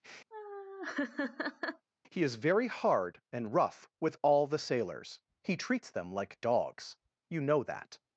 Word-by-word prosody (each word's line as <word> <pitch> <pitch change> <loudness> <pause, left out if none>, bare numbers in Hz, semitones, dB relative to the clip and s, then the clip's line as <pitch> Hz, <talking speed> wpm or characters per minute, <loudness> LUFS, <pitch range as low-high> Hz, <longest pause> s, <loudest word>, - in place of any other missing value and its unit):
He 180 - +2
is 135 -6 +1
very 190 - +4
hard 90 - +2
and 115 -3 -5
rough - - +2
with 160 -1 0
all 145 0 +7
the 155 +2 +1
sailors. 485 - -3 0.2
He 190 -4 0
treats 250 +7 -1
them 90 +1 -6
like 100 0 -5
dogs. - - 0 0.3
You 165 -2 -2
know 145 -2 +4
that." - - -9
150 Hz, 130 wpm, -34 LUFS, 120-180 Hz, 0.3 s, all